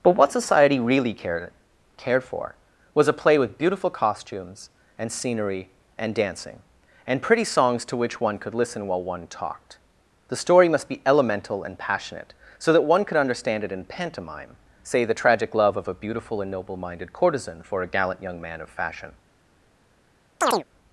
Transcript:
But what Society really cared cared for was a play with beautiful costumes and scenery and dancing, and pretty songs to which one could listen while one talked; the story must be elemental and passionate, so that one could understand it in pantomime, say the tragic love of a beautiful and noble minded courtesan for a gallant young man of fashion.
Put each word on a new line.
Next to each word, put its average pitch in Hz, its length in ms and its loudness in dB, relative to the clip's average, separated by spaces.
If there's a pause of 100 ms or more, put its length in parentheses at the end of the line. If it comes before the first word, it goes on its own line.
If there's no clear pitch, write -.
But 180 120 8
what 269 160 6
Society 147 480 4
really 120 340 2
cared 87 380 -6 (460)
cared 127 260 -2
for - 320 -10 (400)
was 147 120 6
a 147 60 2
play 151 240 4
with 120 220 0
beautiful 180 320 -2
costumes 101 800 -4 (260)
and 113 140 -6
scenery 104 580 -4 (280)
and 110 180 -4
dancing, 101 460 -4 (440)
and 135 160 -2
pretty 233 220 2
songs 123 400 2
to 127 140 -6
which 120 220 -2
one 104 180 -2
could 104 160 -10
listen 113 340 -2
while 92 160 -2
one 87 240 -8
talked; - 500 -12 (500)
the 123 100 -6
story 180 320 6
must 143 180 -2
be - 180 -8
elemental 107 580 2
and 95 140 -12
passionate, - 560 -8 (240)
so - 140 2
that 156 120 6
one 175 200 4
could 175 140 0
understand 120 440 0
it 98 120 -6
in 92 100 -10
pantomime, 85 720 -12 (260)
say 123 220 0
the 110 100 0
tragic 113 400 2
love 104 220 4
of 95 100 -6
a 95 80 -6
beautiful 110 460 -8
and 98 100 -6
noble 95 280 -8
minded 87 340 -12
courtesan 113 500 -2
for 95 200 -6
a 90 60 -6
gallant 92 340 -2
young 90 180 -10
man 82 220 -12
of 76 80 -14
fashion. 80 420 -10 (1800)